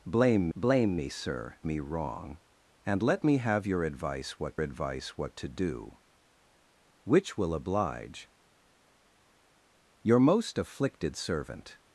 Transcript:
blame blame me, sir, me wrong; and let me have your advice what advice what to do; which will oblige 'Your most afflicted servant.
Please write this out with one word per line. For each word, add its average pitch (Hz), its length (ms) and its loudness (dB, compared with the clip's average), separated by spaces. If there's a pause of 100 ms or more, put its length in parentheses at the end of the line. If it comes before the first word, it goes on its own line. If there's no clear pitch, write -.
blame 107 500 4
blame 113 420 2
me, 71 140 -2
sir, 64 540 -8
me 78 160 -2
wrong; 76 600 -6 (460)
and 101 180 0
let 156 220 2
me 143 140 4
have 107 300 0
your 90 160 2
advice 71 560 -6
what 73 200 -6
advice 69 580 -6
what 76 180 -6
to 76 140 -10
do; 64 480 -6 (1040)
which 156 320 2
will 85 180 0
oblige 69 760 -4 (1700)
'Your 117 200 6
most 180 360 4
afflicted 90 600 -4
servant. - 600 -6 (160)